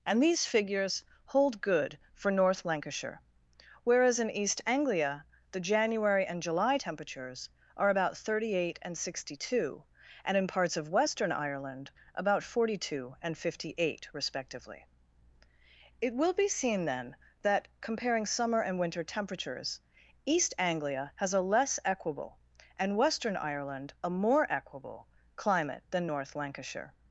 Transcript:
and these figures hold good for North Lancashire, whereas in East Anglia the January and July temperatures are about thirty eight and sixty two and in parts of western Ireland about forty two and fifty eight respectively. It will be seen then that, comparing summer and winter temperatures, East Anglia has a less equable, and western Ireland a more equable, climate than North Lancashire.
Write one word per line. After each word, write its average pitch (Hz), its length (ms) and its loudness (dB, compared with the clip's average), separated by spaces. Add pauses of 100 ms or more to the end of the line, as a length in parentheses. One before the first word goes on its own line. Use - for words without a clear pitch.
and 214 160 4
these 330 260 4
figures 196 580 0 (200)
hold 269 360 4
good 151 380 0 (160)
for - 160 0
North 190 340 4
Lancashire, 151 560 -4 (640)
whereas 247 360 6
in 220 120 0
East 202 340 -2
Anglia 190 580 2 (280)
the 190 80 -6
January 214 680 2
and 175 160 -6
July 190 380 2
temperatures 135 720 -10 (260)
are 202 140 4
about 190 260 2
thirty 220 340 -2
eight 175 320 0
and 175 140 -8
sixty - 560 -8
two 185 340 -2 (400)
and 196 140 2
in 190 100 2
parts 180 300 0
of 151 100 -6
western 208 440 2
Ireland 139 580 -6 (240)
about 190 280 2
forty 220 440 -2
two 135 340 -6
and 165 160 -4
fifty - 360 -6
eight - 400 -2
respectively. 127 760 -8 (1120)
It 233 140 -2
will 320 180 2
be 392 140 2
seen 220 380 0
then 127 320 -4 (260)
that, 202 240 2 (140)
comparing 226 440 -2
summer 233 380 0
and 185 160 -2
winter 175 240 -2
temperatures, 165 800 -6 (440)
East 339 340 0
Anglia 147 580 -2
has 196 180 -2
a 196 60 4
less 214 440 2
equable, 175 540 -4 (400)
and 202 180 0
western 247 380 2
Ireland 143 600 -4 (100)
a 175 60 -2
more 220 380 4
equable, 123 600 -6 (260)
climate 165 560 0
than 175 160 0
North 143 300 -4
Lancashire. 139 580 -8 (180)